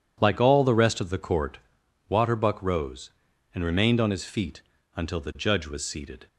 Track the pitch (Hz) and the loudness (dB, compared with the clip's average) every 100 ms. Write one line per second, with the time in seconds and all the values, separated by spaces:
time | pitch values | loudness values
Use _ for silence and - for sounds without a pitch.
0 | _ _ 107 95 123 139 131 113 113 - | _ _ 2 4 4 6 4 4 4 2
1 | 92 92 - 87 69 - _ _ _ _ | -6 -6 -2 -2 -2 -8 _ _ _ _
2 | _ 101 117 117 107 104 92 87 69 65 | _ 0 0 2 0 0 -2 -2 -4 -10
3 | - _ _ _ _ 98 85 87 113 117 | -20 _ _ _ _ -6 -2 2 4 4
4 | 110 92 - - 82 - _ _ _ - | 2 -2 -4 -4 -4 -8 _ _ _ -8
5 | 85 87 78 - 107 101 73 73 - 78 | -6 -6 -8 -4 -2 -2 -2 -10 -8 -10
6 | 69 65 - | -12 -16 -20